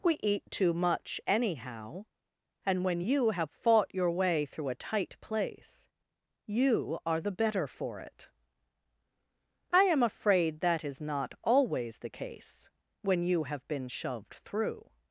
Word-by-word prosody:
We 335 -4 +4
eat 205 -1 +1
too 180 -4 +2
much 175 0 0
anyhow, 165 - -2 0.6
and 185 -2 +1
when 175 -2 0
you 235 +5 +2
have 165 -6 -2
fought 225 -3 +4
your 180 -2 +1
way 170 -4 +2
through 145 -1 -6
a 125 - -2
tight 205 +7 -3
place, 220 -2 -5 0.6
you 225 - +1
are 165 0 +1
the 205 - -2
better 200 -4 0
for - - -7
it. - - -13 1.4
I 370 +2 +9
am 330 -10 +4
afraid 180 -8 +2
that 170 -3 +1
is 140 -1 -6
not 145 -3 -3
always 225 - +2
the - - -8
case - - -10 0.3
when 185 -3 +2
you 175 -3 +1
have 145 -3 -7
been 135 -5 -4
shoved 120 -3 -5
through. 215 +2 -4
180 Hz, 145 wpm, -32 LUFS, 155-215 Hz, 1.4 s, I